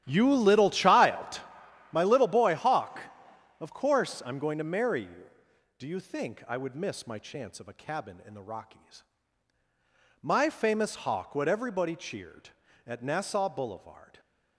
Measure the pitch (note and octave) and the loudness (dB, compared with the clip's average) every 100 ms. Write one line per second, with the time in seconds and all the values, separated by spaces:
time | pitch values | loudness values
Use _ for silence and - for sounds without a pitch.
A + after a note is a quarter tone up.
0 | - D#3 B3+ C#4 G3+ G#3+ G3 - F#3+ A3 | 0 2 4 6 6 6 6 6 6 8
1 | F3 F2+ - - - - - - - D#3+ | 6 4 -10 -14 -16 -20 -20 -20 -4 0
2 | F#3 C4 A3+ A3 A3 D3+ B3+ G#3+ G#2+ - | 4 4 4 4 2 2 2 2 0 -12
3 | - - - - _ _ E3 - C#4 C4+ | -18 -20 -20 -20 _ _ -14 -4 2 2
4 | E3+ - B2 C3+ D3 D3+ D#3 F#3 A#3+ D#3 | 2 -6 -8 -4 -4 -4 -4 -2 -2 -4
5 | F#2 F2 F2 _ _ _ _ _ C3 F#3 | -6 -16 -20 _ _ _ _ _ -10 -10
6 | - D#4 D3+ G#2+ - B2 C3+ C3 F#3+ - | -8 -8 -8 -10 -8 -8 -6 -6 -8 -8
7 | - G#2+ - D3+ G#2+ - G2+ - - D#3 | -10 -12 -12 -12 -12 -14 -18 -18 -10 -10
8 | G#2 F2+ F#2 G#2 G2 A2 - - _ - | -10 -18 -18 -18 -12 -12 -12 -20 _ -20
9 | _ _ _ _ _ _ _ _ _ _ | _ _ _ _ _ _ _ _ _ _
10 | _ _ C#3+ G#3 D#4 - A3 G#3+ G#3+ - | _ _ -2 0 0 0 0 0 -2 -4
11 | C3+ G#2 F2+ C#3 C#3+ G#3 B3 F#3 E3+ E3 | -4 -4 -4 -2 0 0 -2 -4 -4 -6
12 | - G#2+ E2+ - - _ _ _ - A#2 | -10 -12 -14 -20 -20 _ _ _ -12 -8
13 | B2+ E3 G3 G#3 G3 C#3 B2 F2+ E2+ D2+ | -4 -4 -2 -2 -2 -4 -8 -8 -16 -20
14 | - - _ _ _ | -20 -20 _ _ _